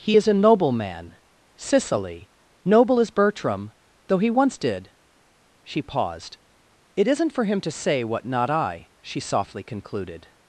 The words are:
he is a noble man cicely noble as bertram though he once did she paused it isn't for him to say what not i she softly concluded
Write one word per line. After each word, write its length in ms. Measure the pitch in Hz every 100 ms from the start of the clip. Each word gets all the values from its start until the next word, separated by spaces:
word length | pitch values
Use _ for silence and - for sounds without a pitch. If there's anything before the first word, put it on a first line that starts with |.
he 140 | -
is 140 | 214 208
a 40 |
noble 380 | 202 214 220 156
man 460 | 117 101 85 85 - _ _ _ _
cicely 720 | - 269 - 117 92 85 - _ _ _
noble 380 | 180 214 247 247
as 100 | 226
bertram 640 | - 202 - 135 98 104 _ _ _ -
though 120 | 190
he 120 | 226
once 260 | 233 269 -
did 340 | 135 95 95 _ _ _ _ _ _ _
she 180 | - 156
paused 540 | - 135 95 82 - - _ _ _ _ _
it 140 | - 202
isn't 240 | 294 330
for 140 | -
him 160 | 208 202
to 100 | 165
say 340 | - 190 139
what 180 | 113 110
not 280 | 123 127 123
i 400 | 156 113 85 - _
she 200 | - 143
softly 420 | - 120 98 104
concluded 640 | - 104 - 107 87 82 - _